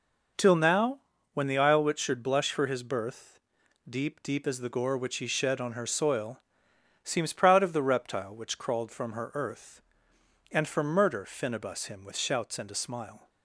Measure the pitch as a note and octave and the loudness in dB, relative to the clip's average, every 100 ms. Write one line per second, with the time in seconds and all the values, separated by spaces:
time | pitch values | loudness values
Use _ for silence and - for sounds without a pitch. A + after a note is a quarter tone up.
0 | _ _ _ - G3+ E3+ D#3+ F#3 A#3+ C#4 | _ _ _ 2 6 6 6 4 2 -2
1 | _ _ _ - C#3 C3+ C#3+ D3+ D3+ D3 | _ _ _ -4 0 4 6 6 4 -2
2 | - B2 A#2+ C#3 D3 - C3+ C3 B2 B2+ | -2 -2 0 0 0 -2 -2 -2 -4 -4
3 | A2+ - - _ _ _ _ _ - B2 | -4 -10 -20 _ _ _ _ _ -8 -4
4 | D3 _ - C#3 C#3+ B2+ B2 B2 B2+ C3+ | -6 _ -4 -2 -2 -4 -4 -2 -2 -2
5 | B2 - A#2+ - C3+ C3 B2 A#2 A#2 - | -4 -6 -6 -2 -2 -2 -4 -6 -6 0
6 | D3+ B2 G#2+ C3 _ _ _ _ _ _ | 0 0 -4 -12 _ _ _ _ _ _
7 | - F3+ D#3+ - F#3 F#3+ F#3+ D#3+ C3+ B2+ | -4 -2 -2 4 8 8 6 0 2 2
8 | - G2+ G2 A2 A2+ - - A#2 A2+ - | 0 -8 -8 -12 -10 -6 -2 -2 -4 -8
9 | A#2+ A2 A#2 C#3+ A#2+ - - - _ _ | -8 -6 -6 -4 -6 -8 -18 -20 _ _
10 | _ _ _ _ _ D#3+ D3+ - D3 F3 | _ _ _ _ _ -2 0 -2 0 2
11 | G3+ A2+ F#2 - C3 A2 G2+ - - G2+ | 2 0 -8 -6 -6 -4 -6 -8 -10 -12
12 | G2 - - C3 G#2+ - G#2 G2+ - A#2+ | -10 -6 -2 -2 -2 -10 -8 -8 -6 -8
13 | G#2+ A2 _ _ | -10 -16 _ _